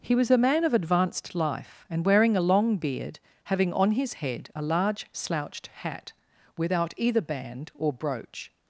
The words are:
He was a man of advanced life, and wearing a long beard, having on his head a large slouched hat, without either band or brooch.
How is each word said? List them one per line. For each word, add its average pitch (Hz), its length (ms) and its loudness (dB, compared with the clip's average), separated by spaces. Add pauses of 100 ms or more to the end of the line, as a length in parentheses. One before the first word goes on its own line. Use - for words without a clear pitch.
He - 140 0
was 247 160 2
a 254 60 6
man 269 260 2
of 302 100 2
advanced 180 640 0
life, - 540 -4
and 165 160 -2
wearing 208 320 4
a 180 40 2
long 196 360 4
beard, 139 420 -4 (240)
having 185 300 0
on 196 180 4
his 254 220 -2
head 127 400 -6
a 151 80 -6
large 180 500 0
slouched - 560 -6
hat, - 440 -10 (460)
without 170 400 0
either 233 240 2
band 131 520 -8
or 151 200 -2
brooch. - 580 -8 (180)